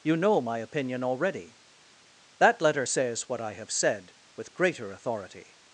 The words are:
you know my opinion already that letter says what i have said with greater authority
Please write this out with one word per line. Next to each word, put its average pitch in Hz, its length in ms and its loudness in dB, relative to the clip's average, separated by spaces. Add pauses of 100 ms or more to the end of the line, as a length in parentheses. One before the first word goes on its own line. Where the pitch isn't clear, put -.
you 156 140 2
know 185 240 4
my 117 160 -4
opinion 127 460 -4
already 127 540 -2 (800)
that 226 200 6
letter 143 280 2
says 120 420 -2
what 117 140 -6
i 107 120 -6
have 104 160 -14
said 104 440 0 (240)
with - 160 -12
greater 127 380 0
authority 98 680 -8 (140)